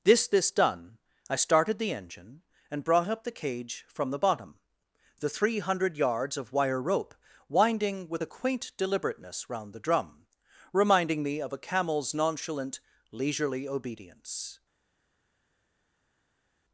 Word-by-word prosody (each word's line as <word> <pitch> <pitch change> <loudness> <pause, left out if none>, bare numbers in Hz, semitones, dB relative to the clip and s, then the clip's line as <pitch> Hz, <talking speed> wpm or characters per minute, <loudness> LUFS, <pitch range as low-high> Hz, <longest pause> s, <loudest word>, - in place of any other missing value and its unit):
This 230 - +8
this 195 -3 +4
done, 85 +5 +1 0.3
I - - +1
started 165 +7 +4
the 225 -2 -1
engine, 95 - -11 0.3
and 145 -1 -6
brought 170 +2 +5
up 225 +1 -3
the 240 -1 -7
cage 120 -5 -5
from 140 -3 -4
the 140 - -2
bottom, 190 -3 +1 0.6
the 150 - -1
three 210 +8 +1
hundred 190 -3 0
yards 135 +1 0
of 130 -5 -8
wire 135 -2 +2
rope - - -1 0.4
winding 205 -4 +3
with 165 0 -3
a 165 - -3
quaint 255 +4 -3
deliberateness 190 - -3
round 110 -4 -8
the 115 - -13
drum, - - -1 0.5
reminding 185 -6 +5
me 145 +1 -2
of 140 - -5
a - - -5
camel's 155 -5 -1
nonchalant 155 -3 -2 0.3
leisurely 140 -1 -2
obedience. 120 -9 -7
150 Hz, 135 wpm, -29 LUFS, 130-190 Hz, 0.6 s, This